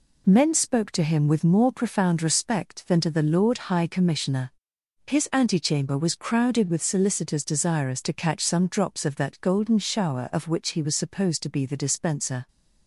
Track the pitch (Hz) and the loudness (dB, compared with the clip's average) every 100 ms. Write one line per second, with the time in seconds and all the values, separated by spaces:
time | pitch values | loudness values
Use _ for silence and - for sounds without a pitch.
0 | _ _ - 202 311 320 - 240 208 - | _ _ 4 6 6 2 0 -2 -2 -2
1 | 156 160 147 156 170 190 247 - 233 - | 0 2 2 4 4 4 4 0 -2 0
2 | 180 165 160 - - 214 - - - 170 | 2 2 0 -2 -2 -4 -4 -16 0 0
3 | 165 156 151 170 214 247 - 180 170 185 | 2 0 2 2 2 0 -2 0 0 2
4 | 180 151 - 131 131 _ _ _ _ _ | 0 0 -2 -4 -4 _ _ _ _ _
5 | - 285 - 262 240 175 - 147 135 139 | -4 -2 0 0 2 0 0 -2 0 -2
6 | 170 - - 233 247 240 180 165 - 190 | -2 -4 -2 0 2 0 0 0 -2 0
7 | 196 - 170 151 - 151 175 165 131 127 | 0 0 -4 -4 -2 -2 0 0 -2 -4
8 | - 151 170 151 - 175 180 - 180 - | -4 -2 -2 -2 0 0 0 0 -2 -2
9 | 156 143 139 - - 190 214 220 - 233 | -6 -2 -6 -2 0 0 2 0 0 -2
10 | 175 127 123 165 160 165 - 170 151 - | -2 -2 -4 -4 -2 -4 -2 -4 -2 -2
11 | 170 - 190 151 156 147 131 143 139 - | -6 -2 -2 -2 -4 -4 -4 -4 -4 -2
12 | 175 147 - 127 127 _ _ _ | -2 -4 -4 -8 -10 _ _ _